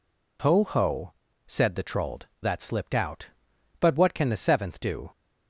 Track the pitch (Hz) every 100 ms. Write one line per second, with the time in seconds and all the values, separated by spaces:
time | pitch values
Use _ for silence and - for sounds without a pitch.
0 | _ _ _ _ 139 180 208 123 90 67
1 | 76 _ _ _ - - 113 92 - 101
2 | 76 60 - _ 101 90 - 110 - 123
3 | 85 - - _ _ _ _ _ 170 139
4 | 180 - 139 107 - 135 95 - 110 78
5 | - _ _ _